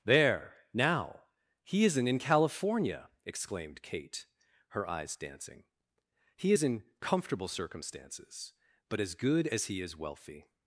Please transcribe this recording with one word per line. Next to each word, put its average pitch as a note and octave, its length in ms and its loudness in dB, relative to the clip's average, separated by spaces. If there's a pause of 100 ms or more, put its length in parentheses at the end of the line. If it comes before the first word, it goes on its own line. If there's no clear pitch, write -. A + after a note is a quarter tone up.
"There, A#2+ 520 4 (180)
now! B2 500 0 (400)
He G#3 220 2
isn't C#3 220 4
in B2+ 120 2
California," D#3 880 2 (160)
exclaimed E2+ 560 -8
Kate, - 440 -8 (440)
her G2+ 180 -4
eyes D#2+ 280 -6
dancing.' C#2+ 500 -14 (720)
He G3 160 2
is G3 120 6
in A#2+ 220 0 (160)
comfortable F#2+ 480 0
circumstances, - 1040 -10 (360)
but G#2+ 120 -2
as F2+ 140 -2
good D#3 320 2
as A#2 200 -2
he F#2+ 160 -4
is E2+ 140 -8
wealthy. D#2 560 -10 (160)